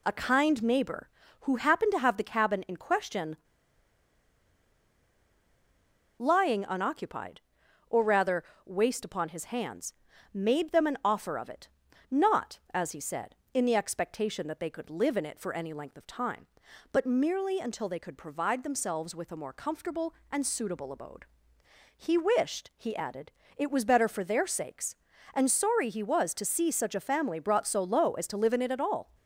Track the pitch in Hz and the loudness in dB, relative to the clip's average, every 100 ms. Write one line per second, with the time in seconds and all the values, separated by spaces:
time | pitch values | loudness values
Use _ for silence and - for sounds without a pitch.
0 | - - - 262 302 269 226 262 233 - | -4 -4 2 4 6 4 4 2 2 -6
1 | - _ - _ - 240 277 339 427 381 | -12 _ -20 _ -2 2 4 4 4 4
2 | 254 202 208 226 214 196 - 175 - 381 | 2 2 -2 2 2 0 -4 -10 0 0
3 | - 202 156 156 _ _ _ _ _ _ | 0 -4 -4 -8 _ _ _ _ _ _
4 | _ _ _ _ _ _ _ _ _ _ | _ _ _ _ _ _ _ _ _ _
5 | _ _ _ _ _ _ _ _ _ _ | _ _ _ _ _ _ _ _ _ _
6 | _ _ 247 359 370 208 196 185 214 311 | _ _ 2 4 4 0 -2 -2 -2 -4
7 | - - 92 - _ _ _ _ _ 233 | -10 -8 -10 -14 _ _ _ _ _ 2
8 | 214 196 190 175 - - - 185 240 - | 6 4 4 -2 -4 -20 -8 2 2 2
9 | - 190 160 170 - 240 170 92 - _ | -6 -4 -4 -6 -6 -4 -4 -8 -14 _
10 | _ - _ 196 202 277 320 330 311 262 | _ -20 _ -2 2 2 4 4 2 0
11 | 208 214 - 135 117 - - _ _ - | 0 0 -2 -6 -8 -14 -20 _ _ -20
12 | _ 269 403 - - - _ 185 170 156 | _ 2 4 4 -2 -18 _ -4 -2 -6
13 | - 147 - _ _ 262 247 220 - - | -6 -8 -8 _ _ 0 4 2 0 -4
14 | 175 - 214 - 151 156 165 - - 160 | -4 -2 -4 -2 -6 -6 -6 -8 -12 0
15 | 269 214 151 - 185 170 165 151 143 - | 2 2 -4 -8 -6 -6 -6 -8 -10 -14
16 | - - 240 131 - _ _ - _ 269 | -16 -6 -4 -4 -14 _ _ -20 _ 0
17 | 262 254 302 381 392 381 240 - 202 170 | 2 2 2 0 -2 -4 -4 -6 -6 -6
18 | - 139 160 147 175 254 285 277 202 160 | -10 -14 -12 -4 -2 -2 -4 -4 -4 -4
19 | 165 165 170 160 139 - 294 320 359 320 | -6 -10 -10 -10 -10 -8 -6 -6 -6 -4
20 | 330 _ _ 285 269 - 214 165 135 135 | -6 _ _ -4 -2 -4 -4 -6 -8 -10
21 | - - - _ _ _ _ - - _ | -12 -16 -20 _ _ _ _ -20 -20 _
22 | - 339 339 480 - - - _ 233 - | 0 2 4 2 2 -6 -14 _ -8 -6
23 | 143 127 147 _ _ - 285 277 214 247 | -6 -8 -14 _ _ -6 0 0 4 6
24 | 220 - 180 226 370 - 135 - - - | 4 0 0 0 0 -4 -6 -8 -10 -10
25 | _ _ - - 262 - 403 480 247 208 | _ _ -6 0 2 4 2 2 0 -4
26 | 208 - 180 - 202 - 339 - 214 196 | 0 2 2 -2 -4 0 0 0 -2 -2
27 | - 285 269 160 170 208 - 208 185 247 | -2 0 0 -2 2 2 2 -2 2 2
28 | 339 - - 202 220 247 254 254 330 151 | 2 0 -4 2 2 2 0 -2 -2 -2
29 | - _ | -6 _